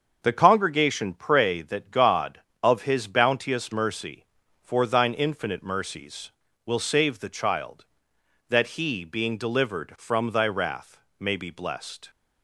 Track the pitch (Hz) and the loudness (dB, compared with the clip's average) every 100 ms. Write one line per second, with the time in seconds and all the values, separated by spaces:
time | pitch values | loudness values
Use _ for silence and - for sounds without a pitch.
0 | _ _ 120 117 170 220 196 147 151 - | _ _ -2 6 6 6 2 2 0 0
1 | 101 87 - 147 104 87 76 101 - 127 | -6 -6 2 4 4 0 -6 -8 -4 4
2 | 120 92 71 - _ _ 113 120 135 135 | 4 4 -2 -12 _ _ 2 2 0 -4
3 | 107 113 120 135 - 123 - 110 110 - | 0 4 4 2 -4 -4 -4 -2 -2 -4
4 | 82 67 _ _ _ _ _ 123 120 123 | -12 -16 _ _ _ _ _ 0 2 2
5 | 120 120 147 143 107 90 98 95 92 78 | 2 0 -4 -4 -6 -6 -6 -6 -6 -12
6 | 71 - - _ _ _ - 117 - 147 | -16 -18 -18 _ _ _ -6 -4 0 0
7 | 156 117 101 - 107 85 62 - _ _ | 0 -4 -12 -4 -2 -2 -6 -16 _ _
8 | _ _ _ _ _ 120 117 - 165 104 | _ _ _ _ _ 0 0 -6 -6 -6
9 | 82 113 113 110 117 123 127 90 73 - | -8 -6 -4 -4 -2 -2 -2 -4 -10 -18
10 | - 117 117 113 110 98 85 64 - _ | -2 0 0 0 0 0 -4 -6 -14 _
11 | _ _ 98 98 87 78 87 65 - - | _ _ -4 -4 -6 -8 -8 -8 -12 -16
12 | - _ _ _ | -20 _ _ _